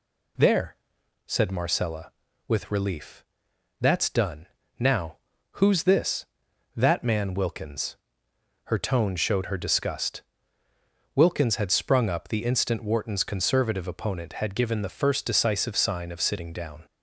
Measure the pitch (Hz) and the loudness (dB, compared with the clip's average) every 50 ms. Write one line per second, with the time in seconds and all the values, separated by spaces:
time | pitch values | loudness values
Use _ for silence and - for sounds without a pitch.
0 | _ _ _ _ _ _ _ - 135 196 233 175 92 - _ _ _ _ _ _ | _ _ _ _ _ _ _ 4 4 6 6 2 -2 -4 _ _ _ _ _ _
1 | _ _ _ _ _ - - - 110 92 98 90 87 82 - - 95 85 80 80 | _ _ _ _ _ -6 0 0 0 0 0 -4 -2 -2 -2 -2 -2 -4 -4 -8
2 | 82 - _ _ _ _ _ _ _ - 117 104 - - 104 101 98 101 87 76 | -12 -16 _ _ _ _ _ _ _ 0 0 0 0 -2 -2 0 0 -2 -2 -4
3 | - - - - _ _ _ _ _ _ _ _ _ _ _ _ 117 135 170 175 | -10 -14 -20 -20 _ _ _ _ _ _ _ _ _ _ _ _ 2 2 2 2
4 | - - _ 120 104 87 76 76 82 _ _ _ _ _ _ _ 117 135 131 98 | -2 -2 _ 0 0 0 -4 -12 -16 _ _ _ _ _ _ _ 0 2 2 2
5 | 85 80 - _ _ _ _ _ _ _ _ - 196 208 202 165 - 185 165 123 | -2 -6 -10 _ _ _ _ _ _ _ _ 2 4 4 4 2 4 2 2 2
6 | 98 - - - - _ _ _ _ _ _ _ _ _ _ 117 113 139 170 - | 2 -4 -6 -8 -10 _ _ _ _ _ _ _ _ _ _ 2 2 2 2 2
7 | - 120 110 107 101 98 90 95 95 85 _ - 80 73 71 - - - - _ | 0 0 0 0 0 -2 0 0 0 0 _ -6 -10 -8 -8 -8 -8 -10 -10 _
8 | _ _ _ _ _ _ _ _ _ _ _ _ _ - 113 101 - - 135 123 | _ _ _ _ _ _ _ _ _ _ _ _ _ -2 -2 -2 0 0 2 2
9 | 110 98 92 87 - - 107 95 90 - 98 90 87 82 - - - 95 78 - | 2 2 0 -2 0 0 0 0 0 -2 -4 -4 -2 -2 -2 -2 -2 -4 -6 -4
10 | - - - - _ _ _ _ _ _ _ _ _ _ _ _ _ _ _ _ | -6 -8 -8 -10 _ _ _ _ _ _ _ _ _ _ _ _ _ _ _ _
11 | _ _ _ 135 156 175 - - 139 117 - - 104 92 - - - - 139 127 | _ _ _ 4 4 4 4 2 2 2 2 0 0 0 -2 -4 2 2 2 4
12 | 120 101 87 85 _ - - 107 - 120 127 - - - 117 - 110 104 110 113 | 4 2 0 -2 _ -4 -4 -2 0 0 0 0 0 -2 -2 -2 0 -2 -2 -2
13 | - 117 104 95 - - 104 95 - - - 131 127 110 104 95 87 90 85 - | -2 -2 -4 -4 -4 -4 -4 -2 0 2 2 2 2 2 -2 -2 -4 -4 -8 -4
14 | - 110 95 85 85 78 - - 123 104 98 120 123 110 117 107 101 92 - - | -4 -2 -2 -2 -6 -8 -6 -6 -6 -4 0 -2 0 0 0 -2 -2 -4 -2 0
15 | - 143 139 - - - 107 - - 113 107 - - 117 104 - - - 92 87 | 0 2 2 0 -2 -2 0 2 2 2 0 0 -2 -2 -2 -2 0 0 -2 -4
16 | 87 87 85 - - - 104 90 85 82 85 87 85 78 76 76 80 _ _ _ | -4 -6 -6 -4 -2 -2 -2 -4 -6 -8 -6 -8 -8 -8 -10 -14 -18 _ _ _